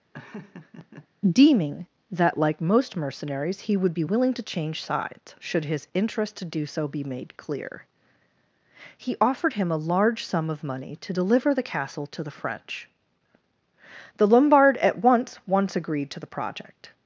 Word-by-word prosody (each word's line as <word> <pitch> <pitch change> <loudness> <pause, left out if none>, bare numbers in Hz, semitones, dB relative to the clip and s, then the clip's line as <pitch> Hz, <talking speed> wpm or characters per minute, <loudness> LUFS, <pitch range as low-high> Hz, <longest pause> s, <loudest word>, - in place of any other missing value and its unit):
Deeming 185 - +5 0.2
that 175 -2 +2
like 155 0 0
most 220 +5 +2
mercenaries 145 +5 -5
he 205 -1 -1
would 185 -3 0
be 165 -1 -2
willing 235 +11 +1
to 240 - -7
change 160 -7 -5
sides - - -6
should 170 -3 -3
his 150 -1 -5
interest 215 +2 -2
to 185 - -9
do 160 -2 -5
so 150 +1 -4
be 145 0 -7
made 130 -2 -10
clear, - - -9 1.1
he 250 - -6
offered 315 +4 +2
him 195 -5 -1
a 160 - 0
large 190 +9 +1
sum 160 -3 -2
of 155 -1 -6
money 135 +1 -8
to 195 - -8
deliver 240 +10 +2
the 255 - -1
castle 145 - -6
to 150 +3 -9
the 150 - -10
French. - - -9 1.3
The 210 - +6
Lombard 275 +3 +8
at - - +2
once 250 0 +4
once 195 0 +1
agreed 155 -6 -4
to - - -10
the - - -12
project. - - -10
180 Hz, 160 wpm, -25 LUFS, 155-225 Hz, 1.3 s, Lombard